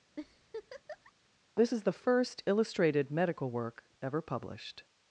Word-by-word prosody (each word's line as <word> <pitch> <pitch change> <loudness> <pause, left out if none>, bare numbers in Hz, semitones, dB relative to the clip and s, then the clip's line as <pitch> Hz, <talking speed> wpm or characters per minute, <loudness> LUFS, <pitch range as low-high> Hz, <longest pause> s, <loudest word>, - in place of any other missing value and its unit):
This 235 +3 +5
is 240 -4 -2
the 195 - +2
first 250 +4 +1
illustrated 170 -9 +3
medical 160 -4 0
work 115 -1 -6 0.2
ever 140 +4 -3
published. 125 -7 -9
170 Hz, 105 wpm, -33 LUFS, 135-225 Hz, 0.2 s, This